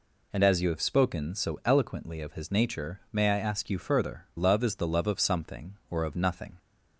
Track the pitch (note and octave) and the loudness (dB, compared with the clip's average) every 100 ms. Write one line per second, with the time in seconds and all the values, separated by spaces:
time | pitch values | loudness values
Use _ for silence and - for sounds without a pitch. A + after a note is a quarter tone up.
0 | _ _ _ G2+ G2 F2+ F2+ D#2+ - C#3 | _ _ _ 2 4 4 2 0 0 2
1 | C3 D#2+ D2 G2+ - D#2 - C#3 A#2+ G2 | 2 0 -4 -4 -4 -2 2 2 2 -8
2 | - D#2+ D2+ - D2+ G2 A#2+ - D2+ F#2+ | -8 -8 -6 -8 -2 0 0 -2 -6 -8
3 | _ G#2+ G#2 G2+ G#2+ G#2 - F#2+ - C#3 | _ 0 0 0 -2 -4 -4 -6 0 0
4 | E2 - - - F#2 G#2 A#2+ - E2+ E2+ | 0 -6 -14 0 4 4 2 0 0 2
5 | F2+ G2+ - F2+ D#2+ A#1 E2 G2+ _ E2 | 0 -2 0 0 -2 -10 -12 -16 _ -2
6 | D#2+ E2+ F2+ - - E2 _ _ _ | -2 0 -2 -2 -14 -16 _ _ _